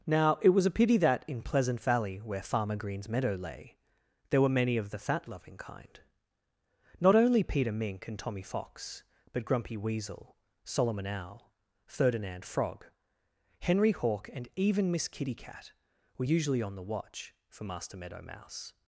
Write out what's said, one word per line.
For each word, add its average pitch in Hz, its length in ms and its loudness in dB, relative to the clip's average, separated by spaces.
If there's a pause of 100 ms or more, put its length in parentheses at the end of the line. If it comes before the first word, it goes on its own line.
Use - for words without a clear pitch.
Now, 156 340 4
it 196 80 8
was 180 160 6
a 190 60 4
pity 226 260 4
that 151 300 4
in 123 160 -6
Pleasant 123 380 0
Valley, 110 360 0
where 101 240 -6
Farmer 107 340 0
Green's 98 320 -6
meadow 117 280 0
lay, 85 420 -10 (520)
there 139 120 6
were 135 80 6
many 123 280 2
of 104 120 -2
the 101 100 -8
fat - 280 -4
loving 95 300 -14
kind. - 420 -16 (1000)
Not 185 160 8
only 233 300 6
Peter 120 280 0
Mink 104 360 -4
and 110 100 -8
Tommy 101 240 -6
Fox, - 600 -10 (280)
but 117 120 -4
Grumpy 117 320 -2
Weasel, 107 600 -6 (280)
Solomon 110 420 0
Owl, 98 460 -8 (340)
Ferdinand 104 600 0
Frog, 98 400 -4 (760)
Henry 202 300 2
Hawk 110 400 -2
and 135 240 -10
even 190 340 2
Miss 170 180 -4
Kitty 135 260 -6
Cat - 380 -16 (440)
were 131 80 -4
usually 143 400 2
on 98 140 -4
the 95 60 -8
watch - 520 -8 (160)
for - 140 -14
Master 92 340 -8
Meadow 87 240 -12
Mouse. - 520 -14 (180)